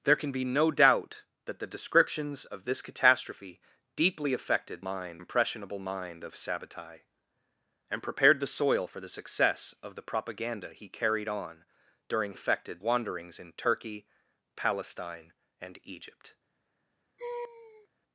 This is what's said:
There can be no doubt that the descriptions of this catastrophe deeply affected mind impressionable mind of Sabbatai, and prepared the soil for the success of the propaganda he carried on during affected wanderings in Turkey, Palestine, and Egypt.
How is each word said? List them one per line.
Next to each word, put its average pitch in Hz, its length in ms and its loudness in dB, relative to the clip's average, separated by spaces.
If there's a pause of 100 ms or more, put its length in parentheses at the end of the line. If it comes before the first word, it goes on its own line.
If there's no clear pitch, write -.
There 143 120 6
can 147 160 -4
be 131 140 -2
no 143 260 4
doubt 135 520 4 (220)
that 104 140 -6
the 107 80 -4
descriptions 147 800 2
of 95 180 -12
this 123 180 0
catastrophe - 760 2 (360)
deeply 151 380 2
affected 101 500 -2
mind 92 420 -6
impressionable 101 640 -2
mind 92 420 -6
of 85 140 -10
Sabbatai, 82 640 -8 (920)
and 110 120 -4
prepared 139 360 6
the 135 80 -2
soil 123 400 2
for 95 140 -10
the 92 80 -10
success - 760 -2
of 101 140 -10
the 98 60 -12
propaganda 110 720 -6
he 101 140 -16
carried 107 400 0
on 87 360 -6 (420)
during 107 280 0
affected 95 500 -2
wanderings 98 600 0
in 87 140 -14
Turkey, 110 540 -2 (500)
Palestine, 87 760 -4 (280)
and 92 240 -12
Egypt. - 500 -16 (1800)